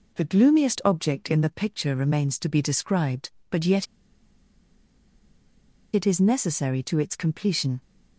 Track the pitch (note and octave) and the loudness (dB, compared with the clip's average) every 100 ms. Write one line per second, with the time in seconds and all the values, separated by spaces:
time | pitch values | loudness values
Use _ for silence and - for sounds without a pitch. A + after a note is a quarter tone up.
0 | _ - D#3 F#3+ C4 D#4 C#4 - G3+ E3 | _ -6 0 4 6 6 2 0 -2 0
1 | - C#3 - D#3 D#3 - G#3 - C#3+ C3 | -2 -4 0 0 0 -2 -6 -4 -4 0
2 | C#3 D3 C#3+ - D#3+ D3 C#3+ C3+ - F#3+ | 0 0 -2 -4 -2 0 0 -4 -2 -2
3 | D3 B2+ - - _ F3+ E3 G3 - _ | 0 -4 -10 -20 _ -2 0 0 -2 _
4 | _ _ _ _ _ _ _ _ _ _ | _ _ _ _ _ _ _ _ _ _
5 | _ _ _ _ _ _ _ _ _ G3+ | _ _ _ _ _ _ _ _ _ 0
6 | G3+ F3+ G3 B3+ F3+ D3+ C3+ C3 - D#3 | 0 4 2 2 -2 -2 -2 -2 0 -2
7 | D3 - D#3+ - G#3 E3+ C3+ B2+ _ _ | -2 -2 -4 0 -2 0 -2 -4 _ _
8 | _ | _